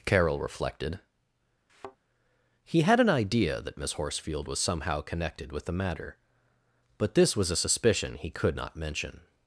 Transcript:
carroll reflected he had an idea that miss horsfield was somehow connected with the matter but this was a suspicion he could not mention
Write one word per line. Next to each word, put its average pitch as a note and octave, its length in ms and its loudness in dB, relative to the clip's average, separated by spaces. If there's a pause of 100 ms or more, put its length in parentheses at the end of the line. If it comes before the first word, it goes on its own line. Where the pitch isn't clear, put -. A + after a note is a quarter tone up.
carroll E2 340 4
reflected C#2 600 -6 (1700)
he E3 180 4
had A#3 180 6
an A#3 80 6
idea G#2 520 2
that - 160 -10
miss C#2+ 160 -6
horsfield D2 560 -4
was C#2 120 -6
somehow D#2+ 420 -2
connected D#2+ 520 -6
with D2 140 -8
the E2+ 60 -4
matter F2+ 460 -4 (800)
but - 160 0
this F3 220 4
was F#2 140 2
a E2 60 0
suspicion - 600 0
he - 140 -8
could D2+ 280 0
not B1+ 220 -8
mention C#2+ 440 -8 (260)